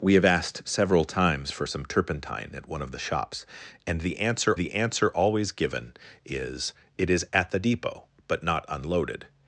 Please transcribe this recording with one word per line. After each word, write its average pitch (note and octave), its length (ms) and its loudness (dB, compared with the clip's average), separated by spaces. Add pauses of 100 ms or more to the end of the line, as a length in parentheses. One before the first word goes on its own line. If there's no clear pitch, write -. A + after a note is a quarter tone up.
We G2 140 6
have F#2 100 8
asked F2 420 2
several F#2 380 4
times D2+ 460 0
for D2 160 -6
some C#2+ 180 -8
turpentine - 720 -4
at C2 120 -12
one D#2 140 -8
of C2+ 100 -6
the B1+ 80 -10
shops, - 460 -4 (420)
and E2 140 -2
the E2 180 -2
answer A2+ 360 2
the F2 180 -2
answer G#2+ 360 0
always G#2 420 2
given B1 440 -4 (300)
is, C2 480 -6 (240)
"It - 140 0
is F2 220 2
at F#2 180 2
the G2+ 80 -2
depot, A2 460 -2 (240)
but E2 160 -2
not E2 240 -2
unloaded." D2+ 580 -4 (220)